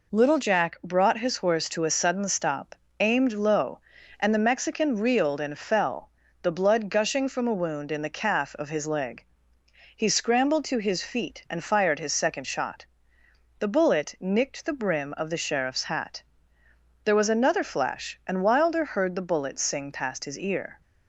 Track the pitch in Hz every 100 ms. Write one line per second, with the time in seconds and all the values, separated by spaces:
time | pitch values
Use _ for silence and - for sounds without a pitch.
0 | _ 208 254 311 226 180 170 - 175 180
1 | 196 214 247 - 180 165 - - 160 -
2 | 175 185 196 - 160 139 - - _ _
3 | 208 247 262 208 208 202 131 - _ -
4 | - - 208 214 220 262 - - 311 208
5 | 233 240 156 143 147 147 - 220 151 80
6 | - _ _ _ 180 170 190 226 202 208
7 | 214 277 269 - 240 202 170 151 147 151
8 | 151 - 214 170 143 - 143 156 147 151
9 | 127 117 _ _ _ _ _ _ - -
10 | 214 - - 240 277 311 - 247 202 180
11 | - 240 170 - _ 170 - 208 185 143
12 | 147 - 165 147 131 - 127 - - _
13 | _ _ _ _ _ _ 208 262 320 165
14 | 147 - 185 208 269 - - 285 208 156
15 | 139 - 160 160 - 143 131 - - 151
16 | - - _ _ _ _ _ _ _ _
17 | - 208 208 220 262 349 - 151 131 -
18 | - - - 185 196 254 330 330 294 202
19 | 185 180 180 165 139 - - 147 139 -
20 | 135 131 - 139 190 165 - - _ _